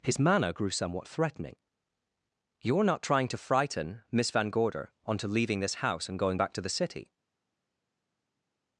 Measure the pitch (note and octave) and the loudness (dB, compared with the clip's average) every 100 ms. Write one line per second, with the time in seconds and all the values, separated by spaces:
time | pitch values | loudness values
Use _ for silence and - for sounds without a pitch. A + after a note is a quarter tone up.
0 | - A#2+ D3 G3 F#2 E2+ G2+ - F2+ F2+ | 0 2 4 4 2 0 -4 -2 -4 -4
1 | - - D#3+ - D2+ - _ _ _ _ | -8 -2 -2 -2 -12 -12 _ _ _ _
2 | _ _ _ _ _ _ A2 D#3+ G#3+ D#3 | _ _ _ _ _ _ 0 2 2 2
3 | - C#3 C3 A#2 - C3 C#3+ - D#2 A2+ | 2 2 2 -4 0 2 2 -2 -6 -8
4 | _ A#2 A#2 A#2 G#2+ A2+ A2+ D#2 - _ | _ 0 2 2 2 2 0 -2 -10 _
5 | - G#2+ G#2 G#2+ A2+ G2+ G2 - B2+ E2+ | -4 -2 0 0 0 0 -2 -2 -2 -2
6 | - F#2 G2 F#2 F#2+ - F#2 - F3 - | -6 0 0 2 0 -2 -4 -2 -4 -4
7 | - _ _ _ _ _ _ _ _ _ | -14 _ _ _ _ _ _ _ _ _
8 | _ _ _ _ _ _ _ | _ _ _ _ _ _ _